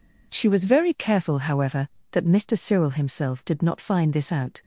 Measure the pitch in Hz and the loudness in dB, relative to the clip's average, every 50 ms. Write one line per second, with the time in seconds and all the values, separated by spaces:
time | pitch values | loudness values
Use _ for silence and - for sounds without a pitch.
0 | _ _ _ - - _ - - - 214 196 190 180 190 254 302 339 359 - - | _ _ _ -20 -16 _ -6 0 2 2 2 2 4 4 4 4 4 2 -2 -2
1 | - - 214 190 - - 147 135 135 156 143 139 139 131 - 139 139 - - - | -2 0 0 0 2 0 -2 -2 0 0 0 0 0 0 -2 -4 -4 -4 -8 -20
2 | - _ - 180 175 170 175 208 - - 226 190 - - 208 185 160 143 131 147 | -20 _ -4 0 2 4 2 2 2 0 -2 -2 0 0 2 2 2 0 0 -2
3 | 143 135 - - 151 131 127 127 _ - 165 147 165 170 - - - - 202 180 | -4 -4 -2 -2 -2 -4 -4 -6 _ -6 -4 0 0 -2 -2 -4 -4 -2 0 2
4 | 165 151 147 151 147 - 175 143 127 127 _ - _ | 2 2 0 0 -2 -2 -2 -2 -4 -4 _ -12 _